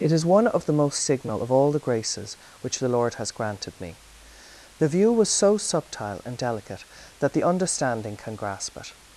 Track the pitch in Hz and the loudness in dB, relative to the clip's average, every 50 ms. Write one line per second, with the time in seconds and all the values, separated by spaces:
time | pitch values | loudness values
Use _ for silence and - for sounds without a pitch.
0 | - 151 165 160 160 170 185 208 233 240 - 180 - - 151 151 147 143 - - | 2 2 2 2 4 4 4 6 6 4 2 0 0 2 2 2 2 2 0 -2
1 | - - 139 127 - 117 107 98 - 117 127 131 139 147 147 147 - 135 120 113 | 0 0 -2 -2 -2 -6 -4 -4 0 2 4 4 4 4 2 0 -2 0 -2 -2
2 | 107 - - 95 98 101 - - - - - - - 127 - - 131 123 120 120 | -2 -4 -8 -8 -10 -14 -14 -18 -20 -20 -16 -10 -8 -8 -4 -2 -2 0 2 2
3 | 120 120 - - 110 - - - 113 107 101 95 - - - - 92 85 82 - | 0 0 -2 -6 -8 -8 -6 -6 -6 -6 -6 -8 -12 -14 -12 -12 -14 -14 -14 -16
4 | - - - - - - - - - - - - - - - - 160 147 151 180 | -20 -20 -20 -20 -20 -20 -20 -20 -20 -20 -20 -20 -20 -20 -2 0 0 2 4 4
5 | 202 226 240 226 208 - - - 208 196 214 202 - - - 160 - - - - | 4 4 6 4 4 2 2 4 4 4 4 4 0 -2 -2 -2 -4 -6 -12 -8
6 | 110 104 98 87 - 120 123 120 127 120 117 104 - - 98 - - - - - | -8 -8 -8 -8 -8 -10 -6 -4 -2 -2 -4 -4 -8 -12 -14 -14 -14 -20 -20 -20
7 | - - - - 143 139 - 160 - 165 175 180 185 170 - - 151 131 117 113 | -20 -20 -6 -2 -2 0 2 2 2 2 2 2 0 -2 -2 -2 -2 -2 -2 -2
8 | 107 110 104 - - 117 110 101 107 101 98 95 - - - - - - - - | -4 -8 -10 -10 -10 -12 -10 -8 -6 -8 -6 -8 -10 -12 -12 -14 -16 -16 -18 -20
9 | - - - | -20 -20 -20